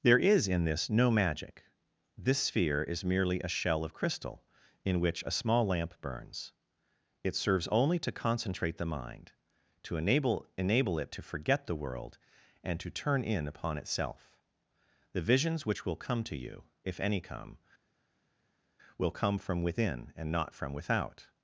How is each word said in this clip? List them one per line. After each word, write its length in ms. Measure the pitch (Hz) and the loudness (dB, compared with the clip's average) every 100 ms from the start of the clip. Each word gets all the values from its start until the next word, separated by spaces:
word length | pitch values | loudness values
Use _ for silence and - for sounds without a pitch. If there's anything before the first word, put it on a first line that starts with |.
There 160 | 123 127 | 8 8
is 280 | 175 208 101 | 8 4 4
in 160 | 90 | 2
this 260 | 82 80 - | 2 0 2
no 220 | 110 123 | 4 4
magic; 520 | 110 90 76 - - _ _ _ _ _ - | 4 2 -2 -10 -16 _ _ _ _ _ -4
this 220 | 92 139 | 0 0
sphere 420 | - 113 82 73 | 0 2 2 2
is 240 | - 85 | 0 -2
merely 340 | 90 92 92 92 | 2 2 2 0
a 80 | 90 | -2
shell 360 | - 90 80 | -2 0 0
of 100 | 80 | -2
crystal, 480 | - 165 - 60 53 _ _ _ _ | -2 -4 -4 -8 -12 _ _ _ _
in 160 | 98 90 | 0 2
which 240 | 85 - | 2 0
a 140 | - - | -4 -4
small 260 | 113 120 | 0 2
lamp 300 | 104 87 85 - | 2 0 -2 -6
burns. 520 | 71 60 53 - - _ _ _ _ _ _ _ | -8 -8 -10 -14 -14 _ _ _ _ _ _ _
It 120 | 95 | -4
serves 320 | - - 95 82 | 0 2 2 4
only 320 | 110 143 170 | 2 4 2
to 120 | - | -2
concentrate 680 | - 117 117 104 92 85 82 | -2 -2 0 -2 -2 -2 -2
the 60 | |
mind, 480 | 82 76 58 53 - _ _ _ _ _ | -4 -4 -6 -12 -18 _ _ _ _ _
to 140 | - 82 | -6 0
enable 500 | 85 135 135 98 - - | 2 2 2 0 -2 -2
enable 400 | 92 117 117 82 | 2 2 2 -2
it 140 | 71 | -4
to 100 | - | -10
forget 460 | - 78 76 143 - | -8 -6 0 0 0
the 120 | 80 | -4
world 380 | 69 62 57 - _ - _ _ | -4 -6 -10 -16 _ -20 _ _
and 160 | 92 87 | -6 -4
to 100 | 90 | -4
turn 340 | - 147 139 | -6 -2 0
in 240 | 104 101 73 | 0 -2 -2
upon 300 | - 82 76 | -4 -4 -4
itself. 600 | - - 67 - - _ _ _ _ _ _ _ _ | -6 -4 -4 -6 -18 _ _ _ _ _ _ _ _
The 80 | 92 | -2
visions 460 | 85 131 160 160 107 | 2 2 2 -2 -2
which 180 | 101 | -2
will 220 | - 80 - | -2 -4 -2
come 160 | 120 | -2
to 140 | 110 73 | -2 -6
you, 260 | 58 50 - _ | -8 -12 -20 _
if 160 | 92 87 | -6 -2
any 220 | 101 101 | 0 0
come, 380 | - 58 53 57 _ _ _ _ _ _ _ _ _ _ _ _ - - | -4 -12 -12 -18 _ _ _ _ _ _ _ _ _ _ _ _ -20 -2
will 140 | 85 | -2
come 260 | - 101 98 | 2 0 0
from 240 | - 87 | -2 0
within 500 | 85 85 107 64 60 - | 0 0 -2 -2 -10 -6
and 140 | 78 | -2
not 240 | 82 78 | 0 -2
from 180 | - 71 | -6 -6
without. 540 | 71 - 113 58 - - _ | -6 -2 -2 -2 -10 -20 _